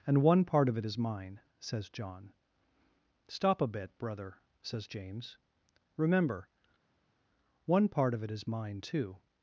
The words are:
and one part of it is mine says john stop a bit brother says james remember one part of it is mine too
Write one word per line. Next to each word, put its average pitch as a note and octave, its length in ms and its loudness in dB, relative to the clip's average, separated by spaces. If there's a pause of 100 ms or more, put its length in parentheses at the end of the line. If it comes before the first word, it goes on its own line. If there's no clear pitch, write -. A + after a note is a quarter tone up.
and C#3 160 6
one F3 220 8
part D3 220 4
of A#2 100 0
it A2 80 -4
is G#2+ 120 -4
mine G#2+ 440 -6 (180)
says G#2+ 300 -6
john G2 440 -12 (920)
stop - 340 0
a C#3+ 60 2
bit G2+ 320 -8
brother G2+ 380 -8 (260)
says A2 240 -8
james G2+ 520 -12 (600)
remember D#3 500 2 (1200)
one G3 220 4
part C3 260 2
of A2 80 -6
it A2 80 -8
is G#2+ 160 -8
mine G#2+ 360 -6
too G2+ 360 -6 (260)